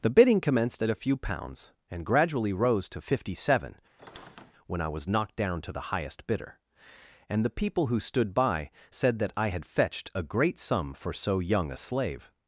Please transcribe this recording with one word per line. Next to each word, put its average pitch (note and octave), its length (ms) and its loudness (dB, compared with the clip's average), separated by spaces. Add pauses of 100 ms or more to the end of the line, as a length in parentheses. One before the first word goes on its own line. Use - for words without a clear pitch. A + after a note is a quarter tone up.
The A#2+ 80 2
bidding A3 320 8
commenced A#2+ 400 2
at A2 80 2
a A2 60 0
few C3+ 200 0
pounds, - 560 -6 (180)
and E2+ 160 -6
gradually B2+ 480 2
rose G#2 360 2
to D#2+ 120 -8
fifty - 340 -2
seven, F2 400 0 (920)
when F2 140 -4
I D#2+ 80 -2
was D2+ 180 -6
knocked G#2+ 300 -2
down F2+ 240 -2
to F2 120 -10
the - 220 -6
highest D2+ 320 -6
bidder; - 320 -4 (720)
and G#2+ 160 0
the - 120 -2
people F#3 300 0
who A2+ 140 0
stood A2 340 0
by F#2+ 360 0 (200)
said A#2 300 0
that G2+ 160 0
I G#2+ 140 0
had F2+ 180 -4
fetched - 480 -2
a F#2+ 80 -2
great A#2+ 360 0
sum D#2+ 360 -2
for F2 180 -6
so F#2+ 280 0
young F2+ 300 0
a C2 60 -8
slave. G#2 560 -4 (160)